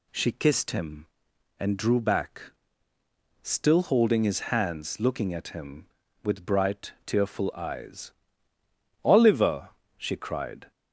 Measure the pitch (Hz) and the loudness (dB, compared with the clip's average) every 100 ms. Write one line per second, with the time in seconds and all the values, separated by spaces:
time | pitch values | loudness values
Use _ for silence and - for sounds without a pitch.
0 | _ - 123 - 151 135 - - 80 73 | _ -4 -4 2 2 2 -4 -6 -6 -10
1 | 76 _ _ _ _ _ 98 95 110 123 | -18 _ _ _ _ _ -2 0 2 2
2 | 110 95 71 - - _ _ _ _ _ | 2 0 -2 -14 -20 _ _ _ _ _
3 | _ _ _ _ - - 151 165 180 127 | _ _ _ _ -8 -2 2 2 2 2
4 | 117 113 107 95 - 120 95 80 76 - | 2 2 0 -2 -4 -2 -2 -6 -10 -2
5 | 120 127 98 85 - 85 71 73 87 _ | -2 -2 -4 -4 -8 -12 -12 -14 -18 _
6 | _ _ 104 95 90 98 98 101 - - | _ _ -4 -4 0 0 2 -2 -14 -18
7 | - 104 98 - 98 - 82 67 55 - | -2 0 0 -2 -6 -6 -8 -8 -12 -16
8 | - _ _ _ _ _ _ _ _ _ | -18 _ _ _ _ _ _ _ _ _
9 | 117 202 233 135 95 71 - _ _ _ | 6 8 8 6 2 0 -10 _ _ _
10 | - 92 - 76 65 53 - _ _ | -6 -6 -6 -6 -6 -10 -18 _ _